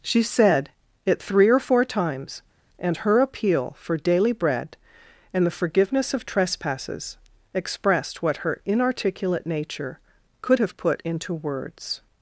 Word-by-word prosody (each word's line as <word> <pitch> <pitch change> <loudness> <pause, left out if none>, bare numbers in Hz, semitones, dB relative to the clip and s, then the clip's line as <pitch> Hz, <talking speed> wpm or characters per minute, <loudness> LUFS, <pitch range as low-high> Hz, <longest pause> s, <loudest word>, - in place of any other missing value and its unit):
She 235 -1 +3
said 205 - +4 0.4
it 185 - +2
three 200 +1 +5
or 255 +2 +7
four 250 -2 +4
times, 160 - -4 0.4
and 175 -2 -2
her 220 +3 +4
appeal 185 - 0
for 165 - -3
daily 180 +9 +3
bread 230 - -2 0.6
and 180 -2 +3
the - - 0
forgiveness 195 - +1
of 265 - -3
trespasses 175 -8 -3 0.4
expressed - - -1
what - - 0
her - - -3
inarticulate 200 -6 0
nature 155 -1 -5 0.4
could 255 0 +4
have 210 -6 -1
put 170 - -1
into 165 +1 -4
words. 150 -5 -6
185 Hz, 140 wpm, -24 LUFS, 165-225 Hz, 0.6 s, or